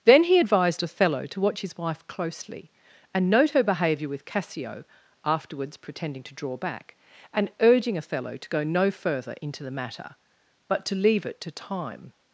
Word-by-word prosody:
Then 275 +7 +11
he 365 +1 +7
advised 180 - +4
Othello 170 -4 +1
to 195 - -9
watch 205 +1 +1
his 195 -3 -8
wife 165 -2 -5
closely, 165 -3 -8 0.4
and 185 -1 +2
note 270 +8 +6
her 275 -4 +4
behaviour 165 -7 +1
with 140 0 -8
Cassio, 205 -4 -6 0.4
afterwards 150 -2 -2
pretending 150 -4 -9
to - - -15
draw 140 -3 -6
back, - - -8 0.4
and 205 -2 0
urging 235 -3 +6
Othello 155 0 -6
to - - -14
go 155 -2 -1
no 180 +5 +2
further 170 -9 -4
into 145 -1 -8
the 130 -2 -8
matter, 125 -4 -8 0.5
but - - 0
to 195 - -1
leave 210 +2 +3
it - - -9
to 165 - -8
time. 180 +1 -9
175 Hz, 175 wpm, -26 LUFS, 150-205 Hz, 0.5 s, Then